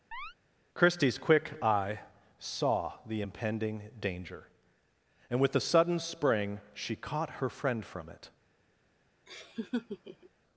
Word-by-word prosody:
Christie's 175 Hz, -8 st, +5 dB
quick 155 Hz, +2 st, +4 dB
eye 105 Hz, -1 st, +2 dB, 0.4 s
saw -, -, -1 dB
the 110 Hz, -1 st, -3 dB
impending 110 Hz, +2 st, -4 dB
danger, 90 Hz, -4 st, -6 dB, 0.8 s
and 120 Hz, +1 st, +1 dB
with 135 Hz, 0 st, +4 dB
a -, -, +5 dB
sudden 170 Hz, 0 st, +4 dB
spring 110 Hz, -11 st, 0 dB
she 115 Hz, +2 st, -4 dB
caught 150 Hz, +6 st, -4 dB
her 130 Hz, -2 st, -3 dB
friend 120 Hz, -8 st, -2 dB
from -, -, -11 dB
it. -, -, -17 dB
115 Hz, 100 wpm, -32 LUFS, 105-150 Hz, 0.8 s, Christie's